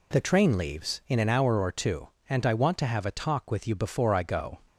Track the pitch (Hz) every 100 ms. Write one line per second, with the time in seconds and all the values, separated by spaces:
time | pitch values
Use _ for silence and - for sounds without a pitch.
0 | _ 139 - 180 202 95 76 76 - -
1 | - 123 107 123 131 107 95 - 117 78
2 | - _ _ 131 120 110 143 180 127 113
3 | 101 - - 143 - 107 - 101 110 -
4 | 117 95 87 82 - - _